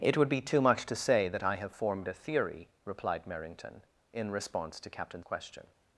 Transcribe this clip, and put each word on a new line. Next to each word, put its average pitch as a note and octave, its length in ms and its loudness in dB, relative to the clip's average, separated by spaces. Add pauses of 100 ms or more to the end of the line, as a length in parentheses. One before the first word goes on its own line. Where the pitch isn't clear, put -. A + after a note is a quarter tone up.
"It C#3 140 4
would C#3+ 120 6
be C3+ 120 0
too C#3+ 200 4
much B2+ 260 6
to A#2+ 80 -2
say G#2 340 4
that G2 140 -4
I F#2+ 140 2
have G2 140 -6
formed G2 380 -2
a F#2 60 -4
theory," F#2 560 -2 (160)
replied F#2 400 -4
Merrington, E2 580 -10 (300)
in G#2+ 180 -4
response F2+ 480 -4
to - 120 -14
Captain F2 340 -8
Question. - 460 -10 (300)